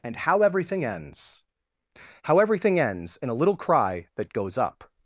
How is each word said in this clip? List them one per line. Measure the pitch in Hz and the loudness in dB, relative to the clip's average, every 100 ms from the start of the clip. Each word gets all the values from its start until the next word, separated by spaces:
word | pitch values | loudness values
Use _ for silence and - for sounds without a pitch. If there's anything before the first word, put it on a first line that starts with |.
And | 123 | -12
how | 110 160 196 | -6 0 4
everything | 208 190 175 190 | 4 2 -4 -4
ends. | 127 90 73 - - - _ _ _ _ _ - - - | -4 -6 -12 -16 -18 -20 _ _ _ _ _ -20 -20 -12
How | - 170 | 2 4
everything | 214 208 214 180 | 4 2 2 2
ends | 127 92 85 - | 0 -2 -8 -8
in | 131 | -6
a | |
little | 117 175 196 | 0 0 0
cry | - 156 98 90 82 | 2 2 2 -2 -8
that | - 85 | -10 -6
goes | 113 98 - | -4 -4 -2
up." | 82 - - _ | -4 -4 -20 _